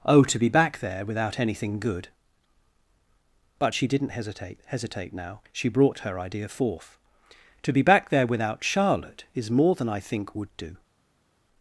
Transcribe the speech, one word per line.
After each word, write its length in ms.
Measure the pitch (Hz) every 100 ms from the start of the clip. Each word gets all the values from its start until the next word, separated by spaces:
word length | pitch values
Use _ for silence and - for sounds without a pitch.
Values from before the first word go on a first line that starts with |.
"Oh, 200 | - 143
to 160 | 127 113
be 100 | 117
back 300 | 156 160 -
there 260 | 98 92
without 340 | 101 110 110 -
anything 400 | 113 101 104 104
good!" 280 | 117 90 - _ _ _ _ _ _ _ _ _ _ _ _ _ _ _
But 160 | 123
she 120 | - 123
didn't 300 | 139 139 123
hesitate 460 | 104 - 92 -
hesitate 480 | - 127 110 104 90
now; 300 | 90 87 104 _
she 160 | - 123
brought 400 | 117 139 - 107
her 100 | 90
idea 300 | 92 104 104
forth. 480 | - 123 80 - _ _ _ _ - _ _
"To 80 | -
be 100 | 135
back 260 | 156 196 -
there 180 | 143 123
without 380 | 117 110 110
Charlotte 640 | - 196 196 113 - - -
is 160 | - 107
more 240 | 120 165
than 160 | 180 120
I 100 | 104
think 380 | - 110 98 110
would 200 | 101 -
do." 220 | 80 87 _ _ _ _ _ _ _ _